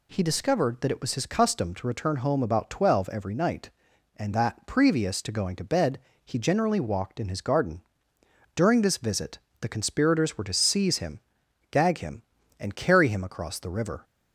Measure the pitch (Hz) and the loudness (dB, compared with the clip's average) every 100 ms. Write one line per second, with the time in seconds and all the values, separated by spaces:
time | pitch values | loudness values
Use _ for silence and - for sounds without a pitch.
0 | _ - 165 - - 262 120 120 131 - | _ -2 0 0 0 2 0 0 -4 -2
1 | 135 - - - 233 - 87 90 123 120 | -4 -6 -4 2 2 2 -4 -4 -6 -2
2 | 160 147 139 139 113 113 - - 196 113 | -2 -2 0 0 2 0 0 0 2 4
3 | 92 107 98 113 170 87 - _ _ _ | 0 -6 -6 -2 -2 -4 -12 _ _ _
4 | _ - 107 110 117 - - 254 277 151 | _ -8 -2 2 0 -2 -4 4 4 4
5 | 95 - - 107 92 92 87 170 147 139 | 0 -4 -6 -4 -4 -6 0 2 2 0
6 | _ _ - 123 131 202 220 208 117 98 | _ _ -8 -2 0 2 2 0 0 -2
7 | 95 - 110 95 - 151 101 80 _ _ | -2 -6 -6 -4 2 2 2 -8 _ _
8 | _ _ _ _ _ - 185 240 196 - | _ _ _ _ _ 2 4 6 2 0
9 | 113 95 73 - _ _ 113 110 - - | -2 -4 -6 -12 _ _ -8 -4 -4 2
10 | 151 165 156 - 101 92 - 202 190 - | 2 4 0 -2 -4 0 0 2 0 -2
11 | 82 73 _ _ _ _ _ 139 175 156 | -6 -10 _ _ _ _ _ 2 2 0
12 | 82 110 _ _ _ _ 104 - - 185 | -6 -10 _ _ _ _ -10 -4 4 4
13 | 139 104 92 - 82 - 90 92 104 69 | 4 0 -4 -8 -8 -8 -6 -6 -6 -8
14 | _ _ _ | _ _ _